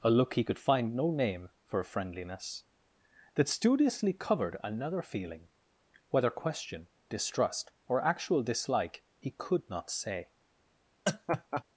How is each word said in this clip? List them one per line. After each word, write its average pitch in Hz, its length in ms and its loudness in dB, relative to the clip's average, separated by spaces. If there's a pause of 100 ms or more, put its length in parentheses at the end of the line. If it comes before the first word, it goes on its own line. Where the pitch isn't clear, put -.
A 113 60 4
look 120 240 6
he 120 100 2
could - 160 -2
find 120 360 2
no 151 160 2
name 101 380 -2 (140)
for 95 200 -2
friendliness 90 800 -8 (720)
that - 120 4
studiously 247 640 2
covered 113 500 0
another 135 380 -4
feeling, 85 480 -8 (600)
whether 123 200 4
question, - 580 -6 (220)
distrust, - 640 -2 (160)
or 127 160 2
actual 160 400 2
dislike 110 600 -2 (160)
he 135 120 -4
could - 380 -2
not 87 200 -6
say. - 420 -6 (1400)